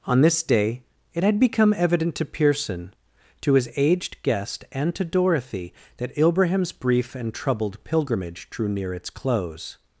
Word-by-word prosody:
On 125 0 +4
this 165 +1 +5
day 115 -2 +1 0.3
it 170 0 -2
had 205 +1 +4
become 220 -4 +5
evident 175 -4 +1
to 160 - -2
Pearson, 145 - 0 0.5
to 140 - +2
his 130 -3 +4
aged 160 +6 +1
guest 100 -3 -2
and 150 +6 -2
to 190 - -1
Dorothy 160 - 0 0.2
that 125 +3 -7
Ilbrahim's 180 +3 +3
brief 125 0 0
and 115 -3 -5
troubled 110 -6 -3
pilgrimage 115 - -2
drew 110 -3 -3
near 95 -2 -3
its 90 0 -7
close. 90 -12 -4
135 Hz, 155 wpm, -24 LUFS, 110-170 Hz, 0.5 s, this